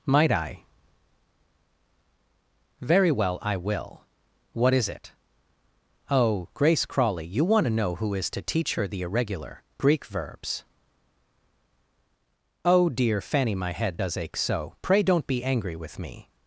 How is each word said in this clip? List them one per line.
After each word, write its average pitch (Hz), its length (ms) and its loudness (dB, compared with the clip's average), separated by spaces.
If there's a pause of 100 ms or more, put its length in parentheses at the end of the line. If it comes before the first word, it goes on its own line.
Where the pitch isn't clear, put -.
"Might 143 260 4
I? 82 320 -2 (2250)
very 170 300 4
well; 98 300 0
I 104 160 -2
will. 87 480 -4 (480)
What 123 200 2
is 123 160 2
it? - 220 -12 (960)
Oh, 110 440 2
Grace 151 320 2
Crawley 95 400 0
you 98 200 0
want 202 200 2
to 123 40 2
know 107 260 0
who 101 180 -2
is 98 180 -2
to - 100 -6
teach - 340 -4
her 104 120 -2
the 92 160 -4
irregular 92 600 -4 (140)
Greek 147 280 2
verbs. - 600 -8 (2000)
Oh 180 240 6
dear, 113 320 2
Fanny, 123 340 0
my 90 160 -2
head 85 260 -4
does 90 220 -2
ache 85 200 -6
so: 80 440 -2
pray 202 220 2
don't 175 240 2
be 123 160 -2
angry 101 340 -2
with 82 240 -10
me." 69 300 -10 (160)